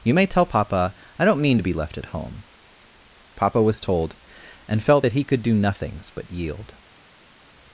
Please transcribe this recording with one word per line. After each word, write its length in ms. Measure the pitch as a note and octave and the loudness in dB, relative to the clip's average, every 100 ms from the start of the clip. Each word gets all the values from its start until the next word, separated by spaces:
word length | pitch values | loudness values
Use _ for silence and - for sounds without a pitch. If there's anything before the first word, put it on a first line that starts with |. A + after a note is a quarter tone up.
You 100 | A2+ | 2
may 120 | D#3+ | 2
tell 200 | F#3+ F#3 | 2 2
papa 480 | F3 A2 G#2 F#2+ F2+ - - - | 2 0 0 0 -2 -4 -20 -2
I 60 | |
don't 160 | F3+ D#3 | 0 2
mean 180 | D3 A#2+ | 2 2
to 60 | |
be 100 | F2+ | 2
left 240 | D#2+ D2+ - | -2 -6 -8
at 100 | - | -10
home.' 360 | D#2+ B1+ A1+ - - - - - - - - - | -10 -10 -14 -20 -20 -20 -20 -20 -20 -20 -20 -20
Papa 260 | - G2+ A#2+ | -2 0 2
was 160 | A2 G#2 | 2 0
told, 360 | - F2 E2 - - - - - - | -2 -2 -2 -8 -20 -20 -20 -20 -4
and 160 | A2 | -2
felt 220 | B2+ C#3+ | 4 4
that 100 | B2+ | 4
he 120 | B2 | -2
could 180 | C#3 C3 | 0 -2
do 120 | A2+ | 2
nothings 560 | A2 G2+ F#2+ D2 D2+ - | 2 2 -2 -8 -10 -12
but 200 | - - | -12 -10
yield. 440 | F2 E2 E2 G#2 - - - - - - - - - - | -8 -6 -8 -14 -20 -20 -20 -20 -20 -20 -20 -20 -20 -20